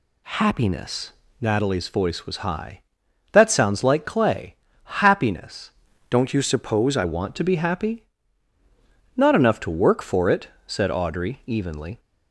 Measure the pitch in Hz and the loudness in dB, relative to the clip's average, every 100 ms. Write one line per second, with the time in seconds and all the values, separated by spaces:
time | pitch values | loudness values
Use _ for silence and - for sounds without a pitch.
0 | _ _ - - 214 - 104 82 - - | _ _ -12 -2 -2 0 -2 -2 -8 -12
1 | - _ _ _ 110 104 104 92 - 110 | -12 _ _ _ -2 0 0 -2 -2 -2
2 | 90 82 - - 95 78 - - _ _ | -2 -4 -12 -8 -6 -8 -10 -18 _ _
3 | _ _ _ 196 220 - 104 101 127 156 | _ _ _ 6 6 4 2 2 2 0
4 | - 220 214 101 - _ _ _ - - | -2 -2 0 -2 -8 _ _ _ -12 2
5 | 202 202 117 82 - - - _ _ _ | 4 4 0 -2 -12 -20 -20 _ _ _
6 | _ 123 127 143 - 131 - 107 127 139 | _ 0 2 -2 0 -2 0 0 2 0
7 | 92 80 95 - 175 180 170 180 214 226 | -2 -2 -6 -4 -2 0 0 -2 -4 -6
8 | _ _ _ _ _ _ _ _ _ _ | _ _ _ _ _ _ _ _ _ _
9 | _ - 285 254 120 107 - 82 123 226 | _ 2 4 6 4 2 -6 0 2 2
10 | - 92 90 143 - _ - - 95 90 | -2 0 0 -2 -4 _ -12 -4 -2 -2
11 | 85 85 90 139 - 110 87 76 80 113 | -4 -4 -6 -8 -6 -6 -6 -10 -12 -14
12 | _ _ _ | _ _ _